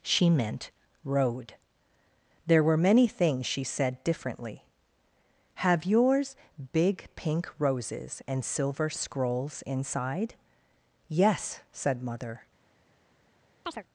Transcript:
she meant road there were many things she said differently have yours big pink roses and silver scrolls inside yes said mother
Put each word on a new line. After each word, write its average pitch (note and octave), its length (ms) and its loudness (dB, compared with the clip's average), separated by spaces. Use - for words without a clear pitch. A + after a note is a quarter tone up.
she - 280 2
meant C3+ 420 0
road C3 500 -2
there D#3+ 180 6
were D#3 140 4
many G#3 280 6
things C#3+ 400 0
she C3+ 200 -4
said C3 400 -4
differently B2+ 580 -6
have F3 280 2
yours B3+ 540 2
big F3+ 440 0
pink D#3+ 340 -2
roses C3 640 -2
and C3 200 -4
silver C#3 440 -2
scrolls C3 760 -4
inside C3+ 720 -4
yes F3+ 500 2
said B2+ 280 -2
mother A#2 440 -8